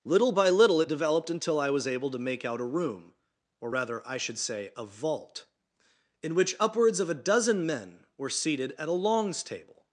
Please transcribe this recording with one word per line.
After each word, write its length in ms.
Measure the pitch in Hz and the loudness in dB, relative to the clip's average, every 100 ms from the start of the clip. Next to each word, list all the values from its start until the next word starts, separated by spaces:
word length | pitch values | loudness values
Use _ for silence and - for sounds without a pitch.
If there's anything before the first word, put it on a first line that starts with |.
Little 280 | 120 185 247 | 2 4 4
by 180 | 190 190 | 4 4
little 320 | 185 220 160 | 6 6 6
it 120 | 160 | 2
developed 420 | 147 156 165 160 | 0 2 0 0
until 280 | 170 - 151 | -4 -2 0
I 120 | 139 | 2
was 180 | 139 131 | 0 0
able 220 | 127 139 | -2 -4
to 80 | 127 | -4
make 260 | 127 127 | -4 -4
out 160 | 123 117 | -4 -4
a 40 | |
room, 500 | 123 156 160 95 85 _ _ _ _ _ | -4 -2 -4 -6 -14 _ _ _ _ _
or 100 | 117 | -6
rather 340 | 127 123 113 120 | -4 -4 -6 -8
I 120 | 127 | -8
should 200 | - 110 | -6 -6
say 320 | - 110 98 - | -6 -6 -8 -12
a 80 | |
vault, 640 | 107 104 156 135 - - - _ _ _ _ _ _ _ | -14 -6 -4 -4 -8 -20 -20 _ _ _ _ _ _ _
in 120 | 160 | -2
which 220 | 165 185 - | 0 0 2
upwards 420 | 208 214 226 180 | 0 4 4 4
of 100 | 170 | -2
a 40 | |
dozen 520 | 156 175 226 226 208 160 | -2 2 2 4 0 0
men 340 | 135 95 87 _ - | -4 -8 -18 _ -10
were 120 | 139 | -6
seated 440 | - 160 139 131 - | -4 -2 -2 -4 -6
at 100 | 156 | -4
a 40 | |
longs 520 | 180 202 226 208 160 | 0 2 2 0 -6
table. 380 | - 95 - - _ | -8 -12 -14 -20 _